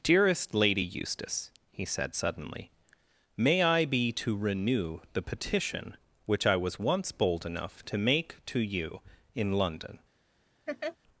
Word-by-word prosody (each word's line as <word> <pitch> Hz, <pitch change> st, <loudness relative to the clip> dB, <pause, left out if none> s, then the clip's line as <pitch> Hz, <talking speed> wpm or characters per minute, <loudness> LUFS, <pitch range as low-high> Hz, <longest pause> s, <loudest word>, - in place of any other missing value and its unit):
"Dearest 180 Hz, -, +5 dB
Lady 100 Hz, -2 st, +5 dB
Eustace," 90 Hz, -1 st, -4 dB, 0.2 s
he -, -, -7 dB
said -, -, -3 dB
suddenly, -, -, -4 dB, 0.6 s
"may 150 Hz, -, +5 dB
I 165 Hz, -1 st, +6 dB
be 120 Hz, -5 st, +1 dB
to 115 Hz, -1 st, -1 dB
renew 100 Hz, -3 st, -1 dB
the -, -, -2 dB
petition -, -, -3 dB, 0.3 s
which 105 Hz, -1 st, 0 dB
I 95 Hz, -, +7 dB
was 90 Hz, +1 st, -3 dB
once 185 Hz, -, 0 dB
bold 85 Hz, -2 st, 0 dB
enough 85 Hz, +1 st, -7 dB
to 105 Hz, -, -3 dB
make 135 Hz, +10 st, +2 dB
to 125 Hz, -, -2 dB
you 95 Hz, -7 st, -3 dB, 0.3 s
in 100 Hz, -3 st, -1 dB
London?" 95 Hz, -5 st, -2 dB
105 Hz, 135 wpm, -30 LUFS, 95-135 Hz, 0.6 s, I